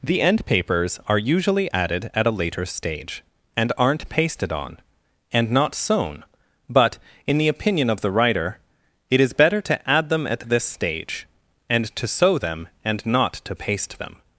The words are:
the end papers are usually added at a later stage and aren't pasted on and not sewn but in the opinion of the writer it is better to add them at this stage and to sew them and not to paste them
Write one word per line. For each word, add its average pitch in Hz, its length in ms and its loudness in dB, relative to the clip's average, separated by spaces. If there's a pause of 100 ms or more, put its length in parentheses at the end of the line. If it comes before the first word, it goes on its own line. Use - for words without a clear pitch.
the 180 180 2
end 190 240 2
papers 90 640 0
are 107 120 4
usually 185 520 0
added 92 420 -2
at 110 120 0
a 117 60 4
later 90 340 -4
stage - 580 -8 (320)
and 117 220 2
aren't 135 320 2
pasted 156 420 -2
on 73 280 -8 (520)
and 117 200 2
not 135 240 2
sewn 90 480 -2 (460)
but 120 280 2 (300)
in 139 100 2
the 156 100 2
opinion 151 420 0
of 107 120 0
the 101 100 0
writer 104 460 2 (540)
it 131 80 4
is 131 140 4
better 180 280 4
to - 280 -4
add 151 200 2
them 160 180 0
at 113 220 -6
this 120 160 2
stage - 640 -6 (400)
and 117 280 0
to 117 120 -4
sew 180 300 2
them 82 300 -4 (160)
and 110 200 -2
not 113 300 0
to - 200 -10
paste - 440 -6
them - 240 -14 (160)